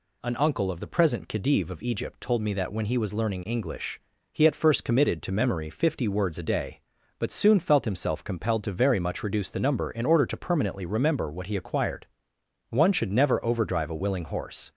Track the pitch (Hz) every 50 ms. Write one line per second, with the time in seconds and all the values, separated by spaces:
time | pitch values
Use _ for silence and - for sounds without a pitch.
0 | _ _ _ _ - 123 120 - 143 160 - - 101 92 90 87 92 82 - -
1 | 170 156 120 101 - _ - 104 95 135 147 107 82 80 90 76 - 120 120 95
2 | 80 67 - _ - - 123 113 107 107 98 98 92 60 98 110 110 104 123 123
3 | 110 95 104 107 113 107 95 90 90 98 117 120 95 85 69 - - - - -
4 | _ _ _ _ _ _ _ - 151 156 147 - - 156 143 - - - 117 123
5 | 147 113 87 78 - - 95 101 123 131 95 80 78 78 - - - 165 - -
6 | 127 104 98 104 101 90 76 92 82 80 104 87 71 67 - _ _ _ _ _
7 | _ _ _ _ - - - - - 208 214 190 - - 151 139 - 113 95 -
8 | - 90 80 - - - 98 85 - 113 113 113 104 107 92 90 123 147 123 95
9 | 87 87 90 - - 104 95 104 98 - - 92 107 143 143 92 80 69 - 113
10 | 117 135 165 160 127 - - - - - 175 160 117 98 - 101 92 85 101 110
11 | 135 160 160 123 85 76 78 90 87 92 104 95 - - - 139 123 87 71 -
12 | - _ _ _ _ _ _ _ _ _ _ _ _ _ 113 120 160 196 190 -
13 | 120 98 98 120 139 135 123 - - 117 120 113 107 87 90 82 78 76 82 80
14 | 95 101 98 90 82 - 107 87 67 - - - - - _